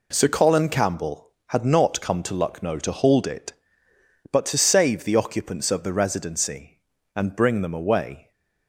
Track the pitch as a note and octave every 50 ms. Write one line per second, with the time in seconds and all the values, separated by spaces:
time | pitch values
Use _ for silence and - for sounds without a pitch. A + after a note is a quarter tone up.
0 | _ _ - - - C#3+ - - D#3+ D#3+ D#3+ D#3 D#3+ D#3 - C3+ A2+ F#2+ F2 D#2+
1 | E2 D2+ D2 - _ _ _ _ _ _ - A#2 A2 C3 D3 E3 C#3+ - - -
2 | - - F#2 F2 F2 - G2 F2+ E2+ - - - - E2+ D#2+ D2 - F#2+ F2 -
3 | - C3+ C#3 C3 - - C#2+ - _ - - _ _ _ _ _ _ _ _ _
4 | _ _ _ _ _ - - C3+ B2+ - - C#3 - - - G3 F3 C3+ A2 -
5 | - G#2+ G#2 A2 G#2+ - - A2 - - F#2+ D2 C#2 - G2 F2+ - G2 F2+ G2+
6 | G2+ F#2+ - G2 E2 E2+ E2 - - - D2+ C2+ C#2+ - _ _ _ _ _ _
7 | _ _ _ G#2 G2 G2 F#2+ - A#2 B2 A#2+ G#2 F#2+ E2+ E2 E2 E2 F#2+ A2+ G2
8 | C#2 A#1+ C#2 - _ _ _ _ _ _ _ _ _